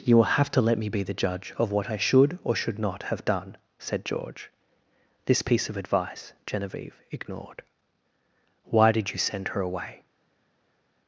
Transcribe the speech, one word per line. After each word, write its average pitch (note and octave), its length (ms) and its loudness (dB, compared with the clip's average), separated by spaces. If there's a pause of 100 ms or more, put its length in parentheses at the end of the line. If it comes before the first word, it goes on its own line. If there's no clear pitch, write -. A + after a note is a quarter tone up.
"You A#2+ 140 6
will A2 160 6
have C#3+ 180 2
to C3 100 4
let A2+ 180 2
me G#2+ 100 -4
be G2 140 -2
the F#2+ 100 -4
judge F#2 440 -4
of A2 140 0
what G2+ 160 0
I G#2+ 100 -4
should C#3+ 460 4
or B2 120 0
should G#2 240 -4
not G2+ 240 -4
have - 200 -4
done," F#2+ 340 -2 (200)
said - 260 -4
George. - 460 -6 (760)
This - 180 2
piece - 260 2
of G#2 80 -6
advice - 560 -2 (140)
Genevieve F#2+ 520 -6 (120)
ignored. - 500 -10 (1040)
"Why A2 260 6
did G#2+ 200 -2
you F#2 80 -8
send G2 300 -4
her G2+ 120 -2
away?" F2+ 400 -6 (1080)